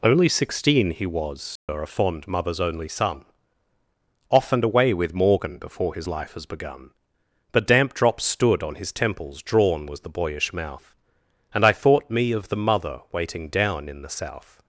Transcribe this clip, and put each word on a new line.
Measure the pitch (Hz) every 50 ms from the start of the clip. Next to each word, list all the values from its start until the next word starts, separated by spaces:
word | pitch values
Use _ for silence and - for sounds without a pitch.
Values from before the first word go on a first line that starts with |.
| -
Only | 113 127 170 180 156
sixteen | - - 143 - - - - 147 147 135 101 87
he | 80 - 98
was, | 90 82 82 78 76 71 69 -
sir | - - _ _ - 76 76 78
a |
fond | - - - 101 92 82 78 76
mother's | 95 90 90 82 87 85 85
only | 90 85 80 80 80
son | 80 - - 110 98 78 71 - _ _ _ _ _ _ _ _ _ _ _ _ _ _ _ _ _ _ _ _ _
Off | 135 135 - -
and | 135 123 113
away | 113 101 123 127 131 101
with | 85 87 80 80
Morgan | 92 92 101 101 92 - - - -
before | - 80 - - 95 85 -
his | 90 82
life | 90 82 78 80 - -
has | 82 76
begun! | _ - 78 80 71 67 65 65 65 _ _ _ _ _ _ _ _ _ _ _ _
But | - 120 104
damp | - 120 127 139 131 -
drops | - 120 117 - - -
stood | - - _ 127 120 101 82 80
on | 78 76
his | - 98 - -
temples | - 123 110 95 - 80 71 71 69
drawn | - - 110 110 104 95 82 76 76
was | 73 73 71
the | _
boyish | 85 78 87 85 78 76 73 - - -
mouth; | 87 80 76 67 - _ _ _ _ _ _ _ _ _ _ _ _ _ _ -
And | 107 107
I | 107 101
thought | - - 139 139 143 - _
me | 113 117 123 120
of | 117 107 98
the | - 107
mother | 104 104 110 107 101 85 78 67 62 - _
waiting | - 90 85 - - 85 80 76
down | - 98 104 104 90 73 73 73
in | 71 71
the | 71
South. | 69 - - - 69 69 67 - _ _ _ _